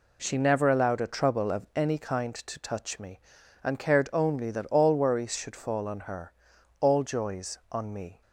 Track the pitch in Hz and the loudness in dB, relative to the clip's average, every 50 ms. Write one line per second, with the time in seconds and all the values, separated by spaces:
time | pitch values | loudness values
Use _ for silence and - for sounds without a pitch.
0 | _ _ _ _ - - 139 131 135 139 143 139 147 139 135 131 127 123 120 117 | _ _ _ _ -8 -4 -2 2 4 4 4 6 6 4 6 6 4 2 2 0
1 | 117 - - - 151 135 123 117 104 104 92 104 - _ _ 151 151 151 156 151 | -2 -4 -2 2 2 2 2 2 0 0 -2 -4 -4 _ _ -2 0 0 -2 -4
2 | - - 135 123 120 120 113 - - - - 151 - - 117 110 _ - - - | -4 -4 -4 -4 -4 -4 -8 -12 -14 -14 -14 -14 -8 -8 -8 -6 _ -10 -12 -10
3 | 104 92 95 _ _ _ - - - - _ _ - 139 135 - - 156 147 143 | -12 -14 -16 _ _ _ -20 -20 -20 -20 _ _ -6 -6 -6 -4 0 4 4 4
4 | 139 - - 170 160 160 151 131 117 113 107 110 104 - - 151 151 156 156 143 | 4 2 0 0 0 0 0 -2 -4 -4 -4 -6 -4 2 4 4 6 6 4 4
5 | 139 131 123 117 120 113 - - - 120 - - - 120 110 107 104 104 104 104 | 2 2 2 0 -2 -4 -8 -8 -8 -12 -14 -10 -6 -4 -4 -2 -2 -4 -6 -8
6 | - - 98 90 85 - _ _ _ _ _ _ _ _ _ _ - 139 139 143 | -8 -10 -10 -10 -10 -14 _ _ _ _ _ _ _ _ _ _ 2 4 4 4
7 | 139 - - 120 107 104 98 92 92 - - _ _ _ - 113 110 107 104 101 | 0 -2 -2 -2 -2 -2 -4 -6 -8 -10 -12 _ _ _ -6 -6 -6 -6 -8 -8
8 | 92 87 95 _ _ _ | -10 -12 -14 _ _ _